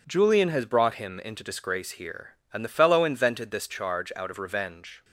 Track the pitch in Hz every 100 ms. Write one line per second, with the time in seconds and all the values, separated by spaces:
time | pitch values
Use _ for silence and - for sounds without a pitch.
0 | - 175 208 214 185 151 113 120 117 -
1 | 101 92 113 110 - - - 92 92 -
2 | 82 - - _ _ 107 113 - 165 170
3 | 165 123 123 117 110 104 - - 98 90
4 | 90 - 95 92 92 101 95 85 - -
5 | _